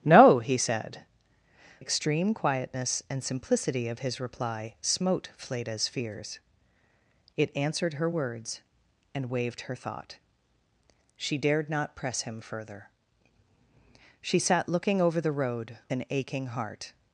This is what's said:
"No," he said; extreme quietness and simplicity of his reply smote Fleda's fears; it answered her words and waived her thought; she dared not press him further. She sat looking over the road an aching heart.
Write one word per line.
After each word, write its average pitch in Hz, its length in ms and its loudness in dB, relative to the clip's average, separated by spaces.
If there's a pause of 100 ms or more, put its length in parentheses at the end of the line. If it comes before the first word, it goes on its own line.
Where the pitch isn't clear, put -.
"No," 170 360 12
he 120 180 0
said; - 460 -4 (760)
extreme 165 560 0
quietness 131 720 -2
and 135 140 -4
simplicity 127 640 -2
of 117 120 -6
his 131 200 -4
reply 113 600 -6
smote - 560 -2
Fleda's 113 520 -6
fears; 110 520 -8 (960)
it 151 200 0
answered 151 380 -2
her 160 160 -2
words 123 540 -6 (520)
and 131 160 -4
waived 120 320 -4
her 131 140 -8
thought; - 400 -10 (1000)
she - 200 -4
dared 147 320 2
not 147 280 -4
press 127 260 -6
him 113 180 -10
further. 107 480 -12 (1300)
She - 160 0
sat 170 300 2
looking 180 340 0
over 170 180 2
the 156 120 0
road 123 460 -4 (140)
an 127 180 -2
aching 135 380 -4
heart. 113 460 -10 (200)